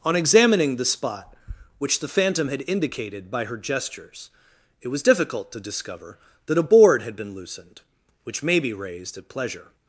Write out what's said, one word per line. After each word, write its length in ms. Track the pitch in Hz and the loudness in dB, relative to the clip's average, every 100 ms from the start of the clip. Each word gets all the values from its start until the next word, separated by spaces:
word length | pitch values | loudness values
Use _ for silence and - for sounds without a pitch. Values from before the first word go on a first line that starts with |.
On 120 | 160 | 0
examining 600 | 175 156 220 233 202 147 | 0 6 6 6 4 0
the 100 | 123 | 0
spot 500 | 123 - 127 101 - - - - - _ | -4 -4 -6 -8 -14 -20 -16 -16 -16 _
which 220 | 139 - | -4 -4
the 80 | 147 | -2
phantom 400 | - 190 170 139 | 0 2 0 -2
had 160 | 135 139 | -4 -4
indicated 640 | 196 151 - 107 98 95 | -2 -2 -4 -8 -10 -8
by 160 | 120 | -8
her 120 | 107 113 | -6 -8
gestures, 720 | 98 131 - - 85 - - _ _ _ _ _ | -4 -6 -6 -12 -18 -20 -20 _ _ _ _ _
it 60 | 123 | -8
was 160 | 139 | 0
difficult 480 | 247 208 156 113 95 | 4 4 2 -4 -8
to 80 | 117 | -12
discover 580 | 101 - - 87 82 - _ _ - | -12 -12 -12 -14 -16 -20 _ _ -2
that 100 | 160 | -2
a 60 | |
board 400 | 160 226 208 127 | 6 8 10 6
had 140 | 110 107 | -2 -10
been 180 | 104 | -12
loosened, 480 | 95 90 - 87 - _ _ _ _ | -12 -14 -16 -18 -20 _ _ _ _
which 180 | - - | -12 -6
may 180 | 156 175 | 0 0
be 120 | 135 | 0
raised 460 | 101 98 87 90 98 | -6 -10 -12 -12 -16
at 100 | - | -12
pleasure. 440 | 135 123 90 - _ | -8 -8 -8 -16 _